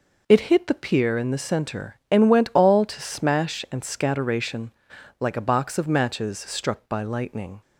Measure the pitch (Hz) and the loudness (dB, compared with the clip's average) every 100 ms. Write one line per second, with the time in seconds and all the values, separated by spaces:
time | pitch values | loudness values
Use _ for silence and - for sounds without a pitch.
0 | _ _ _ 208 - 349 - - - 143 | _ _ _ 4 6 2 2 -6 0 2
1 | 117 117 123 135 - 165 151 101 104 - | 2 0 -2 -4 -2 -4 -2 -8 -12 -16
2 | _ 208 220 233 226 196 185 202 214 - | _ 4 6 4 4 4 6 4 2 -6
3 | - - 151 147 160 - - 131 - - | -12 -4 0 0 -2 -6 -8 -10 -8 -4
4 | 139 139 123 117 - 117 113 _ _ - | -2 -2 -2 -2 -4 -8 -10 _ _ -20
5 | - _ 123 117 107 123 135 - 151 151 | -20 _ -4 -2 0 0 0 -6 0 0
6 | 123 - 107 98 - - - 107 _ 110 | 0 -2 -6 -6 -10 -6 -6 -6 _ -6
7 | 107 120 127 117 92 101 _ | -4 -6 -6 -10 -12 -16 _